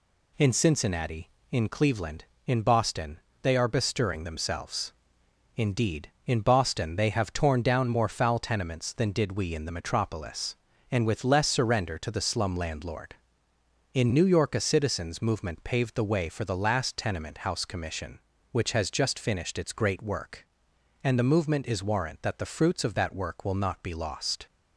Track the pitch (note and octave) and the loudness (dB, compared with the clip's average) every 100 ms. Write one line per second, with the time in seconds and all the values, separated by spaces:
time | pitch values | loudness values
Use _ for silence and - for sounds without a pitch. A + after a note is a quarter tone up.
0 | _ _ _ - C#3+ - E3 D3+ G#2+ E2+ | _ _ _ 2 4 6 4 4 2 0
1 | D#2+ D#2+ - _ _ C3 G#2+ - D3 A2 | -2 -6 -12 _ _ -2 -2 2 2 2
2 | D#2+ D#2 - _ - A#2+ A2 A#2 G#2+ - | -6 -8 -16 _ -2 2 4 4 4 -4
3 | D#2 D#2 _ _ C3+ B2+ B2 C3 - - | -8 -10 _ _ 0 2 2 0 -2 0
4 | A2 D#2 E2+ D#2 - F2 - - - _ | -2 -2 -6 -6 -4 -4 -6 -8 -8 _
5 | _ _ _ _ _ - G#2+ F#2+ A2 D2+ | _ _ _ _ _ -4 -2 0 -2 -2
6 | - _ - A#2+ G#2 C3 B2+ - D#2+ E2+ | -10 _ -2 0 4 4 4 -2 -4 0
7 | G#2+ A2+ G#2+ - D3 B2+ A#2 B2+ B2 A#2 | 0 0 -2 2 2 4 2 2 0 0
8 | G#2+ - A#2+ A#2 - A2 E2+ D#2+ - - | 0 2 2 2 0 -2 -2 -8 -10 -2
9 | A2 G2 G2+ F#2+ F2+ D#2+ D#2 E2+ - A#2 | 0 2 0 0 -2 -2 -6 -6 -2 0
10 | G2 D#2+ A#1 - - - _ _ _ B2+ | 0 -6 -10 -8 -8 -10 _ _ _ 0
11 | A2 G#2 B2+ C#3+ C#3+ - A#2 A2+ E2 D#2+ | 2 2 4 4 4 2 4 2 0 -6
12 | - G#2 - A#2+ G2 F2+ E2+ D#2 E2+ D#2 | -6 -4 -2 0 0 0 -2 -4 -8 -10
13 | - - _ _ _ _ _ _ _ C3+ | -14 -20 _ _ _ _ _ _ _ 2
14 | A#2+ C3 F#3+ F3 C#3 A#2+ - D#3 C#3+ - | 4 6 6 6 4 0 2 2 2 -2
15 | E2 E2 A2+ A2 F2+ E2 - A#2+ A#2 - | -6 -2 0 0 -2 -8 -2 -2 0 -2
16 | G#2 G#2 D#2+ - G#2 F#2 G#2 B2 B2 - | 0 0 -2 -4 -4 0 0 0 -2 -4
17 | A#2 F2+ D#2 - G2 E2+ - F2 D#2+ - | -4 -4 -6 -6 -4 -4 -6 -6 -8 -8
18 | - - _ _ _ A#2 - A#2 G2 - | -10 -14 _ _ _ -2 0 0 0 0
19 | C3+ - - F#2+ D#2+ - E2+ - G#2 F#2+ | -2 -2 -2 -2 -4 -6 -8 0 0 0
20 | G#2+ F#2+ - - _ _ _ _ _ _ | -4 -6 -6 -18 _ _ _ _ _ _
21 | C#3 B2 B2 D#3+ D3+ C3 - A2 G2+ G#2 | 0 2 4 4 2 -2 -2 -4 0 -2
22 | D#2+ - G#2+ - - - D#3+ - B2 G2+ | -2 -4 -6 -4 -8 2 2 2 -2 0
23 | F#2 F#2 F2+ - G2+ F#2+ G2 - F#2+ D#2+ | -2 -2 -6 -4 -2 0 -2 -4 -8 -6
24 | D#2 - - - - _ _ | -6 -6 -6 -6 -10 _ _